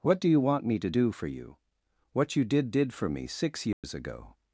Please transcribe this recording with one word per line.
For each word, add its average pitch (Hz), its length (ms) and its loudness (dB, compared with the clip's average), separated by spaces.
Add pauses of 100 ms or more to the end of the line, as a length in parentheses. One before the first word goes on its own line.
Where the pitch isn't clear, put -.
"What 180 200 4
do 180 80 4
you 156 100 8
want 139 260 2
me 113 140 2
to 95 120 -2
do 120 220 2
for 92 200 -4
you?" 64 260 -10 (580)
"What - 220 -2
you 143 80 2
did 127 300 0
did 135 200 0
for 98 160 -4
me 65 200 -4
six - 360 -6
years - 300 -6
ago. 60 400 -12 (200)